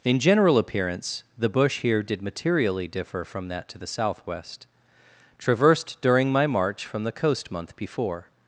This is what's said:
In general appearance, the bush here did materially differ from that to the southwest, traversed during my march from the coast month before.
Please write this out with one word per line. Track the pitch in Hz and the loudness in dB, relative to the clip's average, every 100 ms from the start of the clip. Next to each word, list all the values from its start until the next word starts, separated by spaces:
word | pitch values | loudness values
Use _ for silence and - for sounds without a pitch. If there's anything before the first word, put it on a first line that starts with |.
In | 123 127 | 2 4
general | 139 208 190 127 | 4 6 6 4
appearance, | - 104 92 90 - - _ - | 2 -2 -2 -4 -8 -12 _ -4
the | 113 | 0
bush | 120 139 - | 2 0 0
here | 120 107 | 0 0
did | 104 101 | -2 -6
materially | 98 - 165 175 107 95 90 | -6 -6 -2 0 0 -2 -6
differ | 95 - 92 | -8 -6 -8
from | 82 98 92 | -8 -10 -8
that | 90 - | -10 -10
to | |
the | - 90 | -14 -10
southwest, | - 110 92 - 85 - - - _ _ _ _ _ _ _ | -4 -4 -4 -8 -10 -10 -20 -20 _ _ _ _ _ _ _
traversed | - 117 147 160 - - | -2 4 6 4 0 -2
during | 127 127 135 | 2 4 4
my | 135 147 | 2 2
march | 110 92 101 - | 0 0 -4 -8
from | 107 | -6
the | 110 | -6
coast | - 160 131 - | -2 -2 -2 -6
month | 87 85 | -10 -10
before. | - 101 - 110 87 - _ | -12 -10 -4 -4 -6 -12 _